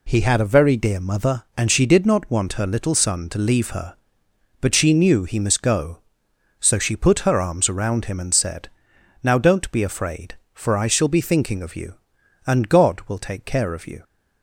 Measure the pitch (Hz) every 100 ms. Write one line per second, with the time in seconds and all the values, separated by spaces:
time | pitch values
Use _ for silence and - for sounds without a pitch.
0 | - 120 110 120 104 135 147 123 110 95
1 | 92 101 131 123 _ - 117 - 127 185
2 | 202 214 - 113 95 - 98 92 160 160
3 | - 87 82 104 104 123 110 - 90 -
4 | _ _ _ _ _ _ 131 - 156 156
5 | 185 120 90 110 101 - 127 101 78 85
6 | _ _ _ _ _ _ - 104 - -
7 | 175 208 196 123 90 85 - 92 110 117
8 | 101 95 90 - 92 82 - _ _ _
9 | _ _ 127 123 160 190 - 120 98 -
10 | 90 80 85 - _ - - 104 113 -
11 | 151 165 - 165 120 95 87 - 85 -
12 | _ _ _ _ - 127 110 175 139 92
13 | - 101 - 95 - 135 101 82 - -
14 | _ _ _ _